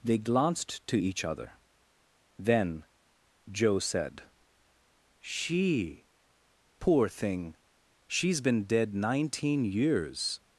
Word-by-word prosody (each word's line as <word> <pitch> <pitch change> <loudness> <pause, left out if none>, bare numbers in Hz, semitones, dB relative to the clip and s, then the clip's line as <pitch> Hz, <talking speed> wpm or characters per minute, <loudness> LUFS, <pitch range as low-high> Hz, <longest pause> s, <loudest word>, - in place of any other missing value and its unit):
They 115 -1 +3
glanced 130 +10 0
to - - +2
each 95 0 0
other. - - -6 0.8
Then 95 -10 +1 0.7
Joe 100 -1 +3
said: - - -2 1.0
"She? 160 - -1 0.7
Poor - - +5
thing, 90 -6 -5 0.5
she's 175 -3 +2
been 120 -6 +2
dead 115 0 +1
nineteen 135 +5 0
years!" 110 +10 0
115 Hz, 90 wpm, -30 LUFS, 100-145 Hz, 1.0 s, Poor